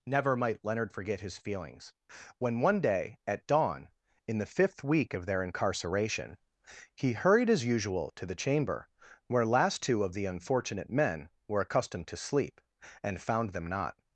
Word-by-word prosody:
Never 140 0 +3
might 120 -3 -1
Leonard 110 -1 -2
forget 100 0 -4
his 95 -2 -9
feelings 95 -9 -9 0.5
when 120 -1 0
one 200 +1 +5
day - - 0
at - - -3
dawn, - - +2 0.4
in 110 -1 -2
the 105 - -1
fifth 190 - +1
week 150 -2 +2
of 90 - -4
their 95 -2 0
incarceration, 100 +3 -1 0.6
he 130 -3 0
hurried 205 - +6
as 220 - +5
usual 110 -6 0
to - - -9
the 95 0 -6
chamber 135 - 0 0.4
where 120 -1 +3
last 130 - +4
two 115 -6 +2
of 95 -3 -2
the 100 0 -3
unfortunate 95 +3 -2
men 105 - +1 0.2
were - - +1
accustomed - - -1
to - - -9
sleep, - - -1 0.4
and 100 -3 -4
found 115 -2 0
them 90 -2 -6
not. 95 +2 -3
110 Hz, 170 wpm, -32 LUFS, 95-130 Hz, 0.6 s, hurried